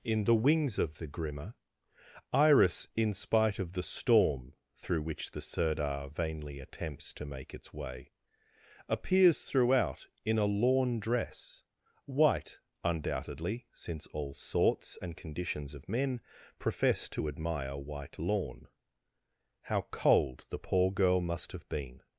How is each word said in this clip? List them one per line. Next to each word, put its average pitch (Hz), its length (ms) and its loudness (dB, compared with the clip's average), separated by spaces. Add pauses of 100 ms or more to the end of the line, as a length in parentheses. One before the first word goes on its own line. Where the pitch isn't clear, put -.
In 110 200 0
The 113 120 6
Wings 139 440 2
of 80 180 0
the 85 80 -4
Grimmer, 76 480 -4 (800)
Iris, 135 640 4
in 110 180 2
spite 110 460 2
of 90 140 -4
the 92 100 -2
storm 76 720 2 (220)
through 80 280 -2
which 78 260 -4
the 76 120 -8
Sirdar 73 680 -2
vainly 76 500 -4
attempts 71 540 -8
to - 120 -6
make 67 280 -8
its - 180 -12
way, 65 380 -8 (800)
appears 180 540 4
throughout 120 640 2 (180)
in 110 140 2
a 104 60 4
"lawn 120 540 2
dress" - 600 -4 (440)
white, 131 540 2 (220)
undoubtedly, 78 920 -2
since - 320 -6
all 73 260 -4
sorts - 680 0
and 87 160 -6
conditions 76 560 -6
of 71 160 -10
men 127 320 -2 (360)
profess - 520 0
to 78 180 -4
admire 73 480 -4
white 71 420 -8
lawn! 82 520 -2 (960)
How 104 180 0 (100)
cold 80 560 2
the 73 120 -6
poor 92 320 2
girl 92 280 2
must 85 320 -4
have - 160 -10
been! 67 340 -6 (180)